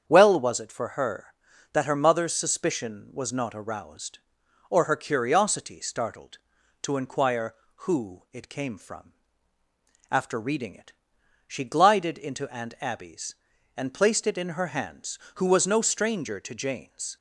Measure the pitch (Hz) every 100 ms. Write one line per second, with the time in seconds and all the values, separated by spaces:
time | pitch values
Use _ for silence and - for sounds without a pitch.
0 | _ 165 208 175 123 113 110 - 117 -
1 | 127 95 - _ _ _ _ 151 143 143
2 | 151 165 165 - 156 - 170 - 117 104
3 | 110 135 123 127 117 107 104 107 78 80
4 | - - _ _ _ _ _ 185 151 151
5 | - 143 117 170 208 - - 85 - -
6 | 113 90 69 - _ _ _ _ - 139
7 | 127 - 135 120 113 _ _ _ - 160
8 | 101 90 _ 127 - - 139 98 - 82
9 | - _ _ _ _ _ _ _ _ _
10 | _ 131 - 120 113 151 110 82 - _
11 | _ _ _ _ _ - 123 147 190 214
12 | 170 147 147 127 139 120 117 - 135 110
13 | 87 - - - _ _ _ - 131 -
14 | 208 214 220 180 180 160 175 135 95 69
15 | - - - - 185 185 185 220 214 -
16 | 214 214 113 98 - 113 135 117 - -
17 | - -